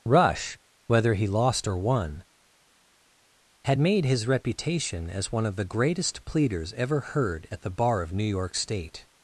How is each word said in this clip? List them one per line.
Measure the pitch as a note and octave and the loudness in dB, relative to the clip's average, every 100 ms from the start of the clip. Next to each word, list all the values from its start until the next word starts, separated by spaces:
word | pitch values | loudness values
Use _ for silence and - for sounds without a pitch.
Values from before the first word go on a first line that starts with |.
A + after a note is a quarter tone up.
| A2+ | 6
Rush, | D3 D3 D#2+ - - _ _ - | 6 6 0 -8 -14 _ _ 2
whether | A#2 A2+ | 4 4
he | G2+ G#2 | 2 2
lost | G2+ B2+ - G#2+ | 2 2 2 -2
or | F2+ | -2
won, | G#2 C3 D#2+ D#2 - _ _ _ _ _ _ _ _ _ _ _ _ _ - | 0 0 0 -8 -14 _ _ _ _ _ _ _ _ _ _ _ _ _ 0
had | C#3 | 2
made | E3 G#3 C#3 | 4 2 2
his | B2+ A2 | 0 0
reputation | C3 B2 - - E3+ - E2+ E2+ | 0 0 -4 -2 -2 -4 -6 -6
as | F#2 F#2+ | -6 -4
one | A#2 A2 | -2 -2
of | F#2+ | -2
the | F#2+ | -4
greatest | A2 C3+ F3 F3 - | 0 0 0 -4 -6
pleaders | - D#3+ C#3 F2+ D#2+ | -4 0 0 0 -6
ever | A#2+ B2+ D3 | -6 -2 -2
heard | - D3+ A2+ D#2+ - | -2 -2 0 -2 -10
at | - | -10
the | G#2 | -8
bar | F#2 A#2+ G#2+ | 0 0 0
of | E2 | -2
New | F#2 | -2
York | G#2+ F#2+ F2+ - | -2 -2 -4 -6
State. | - G#2+ D#2+ - - _ | -4 -6 -8 -16 -20 _